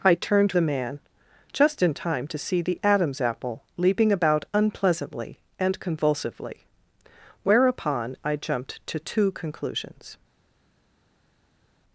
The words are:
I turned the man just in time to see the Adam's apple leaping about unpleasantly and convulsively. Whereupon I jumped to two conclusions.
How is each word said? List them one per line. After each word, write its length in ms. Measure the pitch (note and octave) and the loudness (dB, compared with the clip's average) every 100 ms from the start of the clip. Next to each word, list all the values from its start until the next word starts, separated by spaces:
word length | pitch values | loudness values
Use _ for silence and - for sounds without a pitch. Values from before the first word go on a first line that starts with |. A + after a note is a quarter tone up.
I 120 | F#3+ | 4
turned 360 | F3 - G3+ G3+ | 2 2 2 2
the 80 | F3+ | 2
man 400 | D#3+ C#3 B2 D3 _ _ _ _ _ | 0 -2 -4 -8 _ _ _ _ _
just 300 | - D4 - | 0 0 4
in 100 | F3 | 0
time 360 | - F3 C#3+ C#3+ | 0 -4 -4 -4
to 100 | D3+ | -8
see 240 | - F3 | -2 -2
the 160 | E3+ - | -2 0
Adam's 360 | G#3 G3+ D#3+ C3 | 2 2 0 0
apple 440 | A#2+ A#2 B2+ A#2 _ - | -2 -2 -6 -8 _ 0
leaping 360 | F3+ F#3+ A3 | 2 4 2
about 320 | G3 D#3+ D3+ - | 4 2 2 0
unpleasantly 840 | G#3 G#3+ - F#3+ E3 - B2 A#2 - _ _ | 0 0 2 0 0 -4 -8 -8 -10 _ _
and 220 | F#3 F#3+ | -2 -2
convulsively. 880 | F#3+ D#3+ D3+ D3 A#2+ - A2+ - _ _ _ _ _ - - _ | -4 0 2 2 -4 -8 -10 -10 _ _ _ _ _ -20 -20 _
Whereupon 760 | - A3 B3+ - D#3 C3 A#2 C3+ | 2 4 4 0 -2 -2 -4 -4
I 140 | D3+ D3+ | -4 -4
jumped 480 | - C3 C3+ - - | -2 -4 -4 -14 -8
to 140 | D#3+ | -8
two 320 | - - G3+ | -4 0 0
conclusions. 840 | F#3+ D#3+ - C3 - - - - - _ _ _ _ _ _ _ _ _ _ _ _ _ _ _ _ _ | 0 -10 -6 -6 -6 -10 -16 -20 -20 _ _ _ _ _ _ _ _ _ _ _ _ _ _ _ _ _